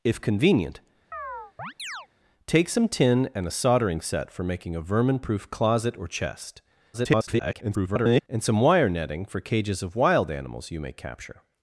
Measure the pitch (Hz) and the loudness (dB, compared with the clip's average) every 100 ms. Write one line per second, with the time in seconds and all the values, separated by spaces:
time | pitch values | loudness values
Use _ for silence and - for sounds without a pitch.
0 | 120 110 - 104 165 147 76 - _ _ | 0 0 0 4 4 4 2 -8 _ _
1 | _ 640 539 508 466 - - - - - | _ -12 -10 -10 -14 -14 -14 -12 -14 -14
2 | 554 _ _ _ - 160 180 240 226 - | -16 _ _ _ 0 2 2 0 0 4
3 | 131 123 131 101 87 - 131 123 107 80 | 4 4 2 -2 -4 0 2 4 2 -2
4 | - 82 - - 90 87 87 82 80 107 | -2 -4 -6 -6 -4 -4 -6 -8 0 2
5 | 127 131 - 104 - - 110 117 117 110 | 2 2 0 -4 -4 0 2 2 0 -6
6 | 87 - 85 - - - _ _ _ 107 | -10 -6 -6 -6 -16 -18 _ _ _ -6
7 | 123 110 - 117 - - 107 101 90 104 | 2 2 2 -2 -2 -4 -4 -2 0 2
8 | 113 123 - 117 - 107 135 180 117 85 | 4 2 2 -4 2 4 6 4 4 0
9 | 76 76 95 95 - 113 104 95 92 110 | -4 -6 -6 -8 -2 -2 0 -4 -4 0
10 | 151 165 82 71 65 58 - 82 69 - | 2 2 0 -4 -8 -12 -10 -8 -8 -10
11 | 73 60 - - _ _ | -12 -12 -16 -18 _ _